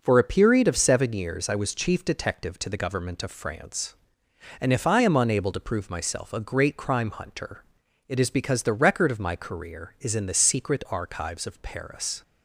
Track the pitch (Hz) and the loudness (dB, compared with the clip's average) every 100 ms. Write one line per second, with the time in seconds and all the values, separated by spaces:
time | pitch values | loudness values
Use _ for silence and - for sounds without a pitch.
0 | - 123 120 190 214 254 220 123 - 127 | 6 4 6 6 6 8 4 4 4 4
1 | 131 104 85 - - 104 101 - - 180 | 2 -2 -4 -4 -2 -2 -2 -2 0 0
2 | - 156 110 - 82 - - 101 90 95 | 0 -2 -2 -4 -8 -8 -8 -4 -4 -4
3 | 87 85 98 - - 73 64 - - _ | -6 -8 -10 -8 -8 -8 -10 -8 -8 _
4 | _ _ _ _ - - 131 127 - 220 | _ _ _ _ -20 -4 0 2 4 4
5 | 233 143 117 104 95 - - 110 - 87 | 6 4 4 2 0 -6 -4 -6 -4 -6
6 | - - 85 113 107 131 143 - - 123 | -6 -6 -8 -8 -2 2 2 0 -2 -2
7 | 113 - - - - - _ _ _ _ | -2 -6 -12 -12 -12 -14 _ _ _ _
8 | _ 131 123 139 - 127 - 107 160 - | _ 0 0 0 -2 0 0 4 4 4
9 | 165 110 90 85 - 85 82 80 82 _ | 0 0 -4 -4 -8 -10 -10 -14 -16 _
10 | 117 107 95 95 - 135 - 139 - 92 | -4 -4 -2 2 2 2 -2 -4 -2 -6
11 | 87 - 80 85 104 - - - - - | -6 -6 -8 -6 -10 -10 -14 -12 -14 -10
12 | - - _ _ | -8 -8 _ _